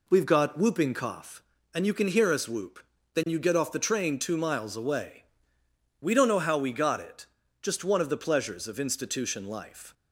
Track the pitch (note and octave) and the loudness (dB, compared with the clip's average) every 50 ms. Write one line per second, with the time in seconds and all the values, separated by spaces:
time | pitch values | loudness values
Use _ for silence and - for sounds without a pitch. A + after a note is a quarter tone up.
0 | _ _ F3+ F#3+ D3+ C3+ D#3+ D3 D3 C#3+ - D3+ G3 A#3 - - D#3 C3 A#2+ - | _ _ 4 4 6 6 4 4 4 2 0 2 0 2 2 2 0 0 0 -4
1 | B2+ A2+ F#2+ E2 - - - - _ _ _ _ _ _ - E3 F#3 G#3 G3+ - | -6 -6 -8 -10 -16 -20 -20 -20 _ _ _ _ _ _ -4 -2 -2 0 0 0
2 | G#3 F#3+ F3 A3+ A3 F#3 D#3 B2+ - A2+ A#2 A2 F#2 - _ - _ _ _ _ | 0 2 4 4 4 4 2 0 -2 -4 -4 -6 -6 -8 _ -20 _ _ _ _
3 | _ _ _ E3 D#3+ E3 E3 D#3+ C#3+ F3 E3+ E3+ D3+ E3+ - D#3 - - A3 G#3+ | _ _ _ -2 0 0 -2 0 2 2 2 2 2 0 -2 -4 -2 -2 -2 0
4 | F#3 D#3+ C#3+ B2+ - - E3+ D#3+ E3 D#3+ D3 A#2+ A2 G#2+ G2 A2+ A2+ C#3 D3 B2+ | 0 -2 -2 -2 -2 -2 -2 0 0 0 -2 -2 -4 -6 -8 -6 -2 -2 -2 -2
5 | F#2+ E2+ - - _ _ _ _ _ _ _ _ _ _ _ _ _ _ _ _ | -4 -6 -14 -20 _ _ _ _ _ _ _ _ _ _ _ _ _ _ _ _
6 | - F3 A#3 C4+ C4+ A#3 G#3+ F#3 D#3 E3 D#3 D3 C3+ C3 A#2 C#3 D3+ D3 B2+ - | -2 2 4 6 6 6 4 2 2 2 0 2 0 -2 0 0 0 0 0 -2
7 | - - - - - _ _ _ _ _ _ _ - G3 F#3 - - F#3 G#3 F3+ | -6 -12 -16 -20 -20 _ _ _ _ _ _ _ -4 -4 -4 -2 0 0 2 2
8 | E3 C#3 D3 - - D#3 D#3 C#3 A2+ A2 F#2 - - A2 G#2 B2 C#3+ C3 B2+ - | 2 0 -2 -4 0 0 0 0 0 -2 -8 -8 -10 -10 -6 -6 -4 -4 -4 -6
9 | B2+ - - C3+ B2 - - A2 G2 G2 G#2+ G#2 E2 - - - - - _ _ | -6 -6 -4 -4 -4 -4 -6 -8 -8 -8 -10 -10 -12 -14 -18 -20 -20 -20 _ _
10 | _ _ | _ _